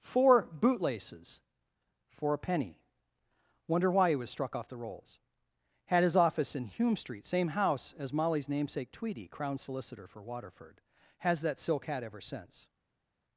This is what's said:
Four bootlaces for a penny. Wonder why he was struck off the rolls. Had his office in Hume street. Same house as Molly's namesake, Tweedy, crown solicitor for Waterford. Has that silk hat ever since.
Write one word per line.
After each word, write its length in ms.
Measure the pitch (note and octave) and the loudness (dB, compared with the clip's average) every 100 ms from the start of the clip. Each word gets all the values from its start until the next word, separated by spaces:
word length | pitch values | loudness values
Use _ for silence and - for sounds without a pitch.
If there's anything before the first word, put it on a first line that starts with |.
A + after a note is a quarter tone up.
Four 480 | - B3 C4+ B3 - | 0 4 8 8 6
bootlaces 880 | D#3 A#3+ A#3+ E3 A2+ - E2 E2+ - _ _ _ _ _ _ _ | 2 2 4 0 -2 -8 -12 -16 -18 _ _ _ _ _ _ _
for 240 | - D3 | -4 -2
a 40 | D3 | -2
penny. 460 | - F3 G2+ - _ _ _ _ _ _ _ _ - | 0 -2 -2 -8 _ _ _ _ _ _ _ _ -2
Wonder 240 | E3+ F#3 | 2 4
why 180 | F#3+ F3+ | 4 4
he 60 | |
was 160 | C#3+ A#2+ | 2 -4
struck 260 | - C3 B2+ | -6 -4 -4
off 140 | A#2 | -8
the 80 | A#2+ | -10
rolls. 420 | A#2 F2 - - _ _ _ _ _ _ - | -10 -10 -16 -20 _ _ _ _ _ _ 0
Had 160 | F3 | 4
his 120 | F3 F3 | 6 6
office 400 | E3+ - C#3+ C#3 | 4 2 -2 -4
in 100 | A#2+ | -6
Hume 300 | - A#3+ G#3+ | 0 0 0
street. 320 | - G#2 - | -4 -10 -2
Same 220 | F3+ F3 | 0 0
house 440 | E3 F#3+ C#3 - - | 0 0 0 -4 -8
as 160 | C#3 | -4
Molly's 360 | D3 E3 D#3 C#3 | 0 2 0 0
namesake, 420 | C#3+ D3 D3 B2+ | -2 -2 -4 -8
Tweedy, 360 | - A3+ D3 F#2 | -8 -6 -6 -10
crown 300 | - C#3+ C#3 | -8 -6 -6
solicitor 500 | - C3 - G#2+ F#2+ | -6 -8 -8 -12 -14
for 160 | A2 | -16
Waterford. 580 | G#2 A#2+ G2 - E2 - _ _ _ _ | -10 -10 -10 -16 -20 -20 _ _ _ _
Has 220 | F3+ E3 | 0 2
that 180 | D#3 C3+ | 0 -2
silk 260 | - D3 - | -2 -2 -2
hat 180 | C#3 | -6
ever 180 | A2+ G2+ | -6 -10
since. 480 | - A#2 F2 - - _ _ _ _ _ _ | -10 -12 -12 -20 -20 _ _ _ _ _ _